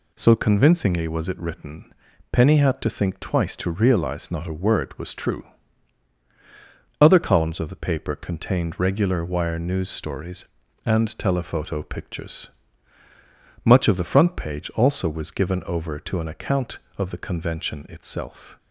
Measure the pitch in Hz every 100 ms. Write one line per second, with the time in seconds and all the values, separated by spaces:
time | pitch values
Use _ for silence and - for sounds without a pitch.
0 | _ - - 113 - 101 139 175 101 87
1 | 80 80 82 87 85 78 73 78 - _
2 | _ _ _ - 135 151 139 - 117 -
3 | 95 - - 139 98 - 90 85 120 110
4 | 71 73 - 80 82 80 98 101 69 -
5 | 85 - - 71 - _ _ _ _ _
6 | _ _ _ _ _ - - _ _ _
7 | 156 180 - 90 80 80 80 92 - 82
8 | - 73 - 82 - 92 85 85 92 101
9 | 95 90 87 87 85 82 85 95 92 -
10 | 78 69 85 90 - _ _ _ - 110
11 | 113 - 98 90 - 82 73 76 73 -
12 | - - 82 - - _ _ _ _ _
13 | _ _ _ _ _ - - 127 - 92
14 | 85 135 175 - 78 76 - - 127 -
15 | 85 78 78 - 92 92 92 85 82 73
16 | - 90 80 78 - 139 123 - _ -
17 | 92 90 - 87 82 80 - 76 71 71
18 | - 85 62 - - - _